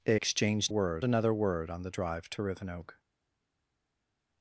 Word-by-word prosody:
They 115 - +4
exchanged 105 -1 +3
word 95 -5 -1
another 115 -2 +3
word 90 -7 0
on 85 +1 -8
the 95 - -7
drive 85 -3 -5
to 110 - -4
Rivenoak. 90 -3 -7
100 Hz, 135 wpm, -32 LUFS, 85-105 Hz, -, They